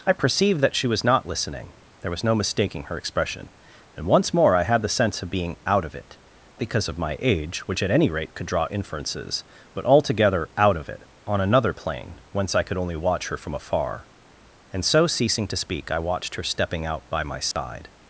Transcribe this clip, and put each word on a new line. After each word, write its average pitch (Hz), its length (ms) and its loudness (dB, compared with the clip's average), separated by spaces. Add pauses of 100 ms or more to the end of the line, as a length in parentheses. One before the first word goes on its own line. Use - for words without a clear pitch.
I 190 80 4
perceived 185 480 2
that - 140 2
she - 120 0
was 110 160 0
not 123 240 4
listening. 78 460 -6 (280)
There 90 100 -4
was 85 120 -4
no 113 100 4
mistaking 101 500 0
her 82 140 -8
expression; - 520 -4 (460)
and 80 120 -6
once 165 260 4
more 151 220 6
I 87 80 4
had 113 180 2
the 104 80 -2
sense - 320 0
of 90 80 -8
being 87 280 -4 (100)
out 98 180 2
of 73 80 -10
it - 240 -16 (420)
because 110 300 -2
of 76 80 -6
my 78 220 -2
age, 87 460 -2
which 95 160 -2
at 95 100 0
any 135 180 4
rate 78 240 -4
could 92 120 -8
draw 82 260 0
inferences 73 720 -6 (300)
but - 100 -6
altogether 107 720 4
out 104 220 6
of 73 100 -8
it, - 160 -12 (240)
on 101 140 0
another 117 320 4
plane 76 480 -8 (100)
whence 98 240 -2
I 90 80 4
could - 140 -4
only 87 180 -4
watch 85 320 -2
her 82 80 -4
from 76 180 -10
afar. 67 540 -4 (640)
And 92 140 -4
so 160 220 4
ceasing 113 400 0
to - 100 -6
speak - 340 -6
I 82 80 0
watched 85 360 -4
her 90 80 -6
stepping 85 420 -2
out 80 240 -6
by 78 140 -2
my 67 180 -8
side. - 480 -6 (200)